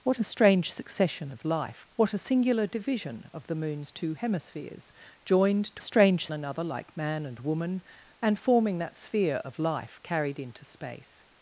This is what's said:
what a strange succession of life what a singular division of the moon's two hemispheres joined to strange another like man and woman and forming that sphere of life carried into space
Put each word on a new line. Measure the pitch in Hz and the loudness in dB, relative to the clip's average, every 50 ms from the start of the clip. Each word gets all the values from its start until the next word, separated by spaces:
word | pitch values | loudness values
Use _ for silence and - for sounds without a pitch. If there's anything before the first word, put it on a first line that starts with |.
| _ | _
what | 254 262 - | 0 0 0
a | 208 | -2
strange | - - - 233 202 196 185 165 - | -4 2 6 6 8 8 6 2 0
succession | - - - - - - 196 160 - - 156 139 | -4 -6 -8 -10 0 0 0 0 0 -6 -10 -10
of | 139 - - | -10 -6 -2
life | 156 165 160 131 - 113 - - _ _ | -2 -2 -2 -2 -6 -8 -16 -20 _ _
what | - 220 202 - | 2 2 2 2
a | |
singular | 196 - - 262 254 240 254 240 226 214 | -4 -2 2 2 2 4 2 2 2 0
division | - - 226 202 277 269 208 - 151 - 107 - - - | -2 -4 -6 -4 -4 -4 -4 -4 -8 -10 -10 -14 -14 -14
of | 160 - | -14 -8
the | - 165 | -6 -4
moon's | 156 156 156 151 147 147 - | -4 -2 -4 -4 -6 -8 -10
two | - - 180 160 156 | -8 -6 -6 -6 -4
hemispheres | - 233 233 202 156 - - - 151 147 - - - - - _ - - - - _ _ | -4 -2 -2 -2 -2 -4 -8 -10 -12 -12 -10 -12 -14 -16 -18 _ -20 -20 -20 -20 _ _
joined | - 190 185 190 202 202 202 202 - _ | 4 4 6 6 4 4 2 0 -4 _
to | - | -10
strange | - - - 233 202 196 185 165 - - | -10 0 6 6 6 8 6 2 0 -4
another | 156 151 147 143 139 - 170 | -6 -6 -6 -6 -6 -4 -4
like | 165 135 123 - - _ | -4 -4 -6 -8 -10 _
man | 170 156 151 156 156 151 | -6 -4 -4 -4 -4 -6
and | 135 120 117 | -8 -10 -6
woman | 123 147 160 165 170 175 185 185 - - - - - - _ _ | -2 -2 -2 0 -2 -2 -4 -6 -8 -12 -20 -20 -20 -20 _ _
and | - 220 214 | 0 0 0
forming | 208 - 262 247 233 220 214 185 170 | 2 4 4 6 6 6 2 0 -2
that | 170 - - | -4 -6 -6
sphere | - - - - 214 196 160 135 | -10 -8 -2 2 2 2 4 2
of | - - 135 - - | 0 -4 -6 -4 -2
life | 156 165 156 127 110 113 - - - | 0 0 0 -2 -6 -8 -16 -20 -6
carried | - 175 160 147 143 139 147 | -2 -2 0 0 -2 -4 -6
into | 135 123 113 - - | -10 -10 -12 -14 -16
space | - - - - 127 117 - - - - - - _ _ _ | -16 -12 -12 -10 -12 -12 -14 -16 -18 -20 -20 -20 _ _ _